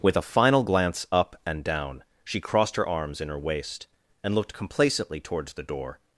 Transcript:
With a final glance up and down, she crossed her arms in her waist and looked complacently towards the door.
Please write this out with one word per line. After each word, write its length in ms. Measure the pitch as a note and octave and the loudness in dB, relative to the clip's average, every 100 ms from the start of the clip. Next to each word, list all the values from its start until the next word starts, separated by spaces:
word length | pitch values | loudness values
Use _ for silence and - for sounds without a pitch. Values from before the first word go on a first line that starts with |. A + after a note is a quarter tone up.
With 160 | G2 F2 | 4 2
a 40 | |
final 400 | - A#2+ B2+ C3+ | 2 4 6 6
glance 460 | G#2+ F#2 F2+ F2 - | 4 2 2 -2 0
up 240 | F2+ F2 - - | 2 2 -4 -6
and 160 | D#2 | -4
down, 400 | D2+ D#2 C#2+ C2 _ _ | -4 -4 -4 -10 _ _
she 160 | - F2 | -8 -8
crossed 340 | - G#2+ G#2+ - | 2 2 2 0
her 100 | F#2 | -2
arms 340 | E2 D#2 D2 | -2 -4 -6
in 80 | D2+ | -6
her 100 | D2 | -4
waist 480 | D2+ D2+ - - - _ _ _ | -2 -4 -4 -14 -16 _ _ _
and 100 | G2+ | 0
looked 180 | G#2+ G2+ | 0 0
complacently 680 | - G2 - D3 - G2+ D#2 | -8 -6 2 2 2 -6 -8
towards 320 | - E2+ C#2+ | -4 -6 -6
the 100 | - | -12
door. 380 | C#2+ C#2+ C2 C2+ _ | -8 -6 -6 -12 _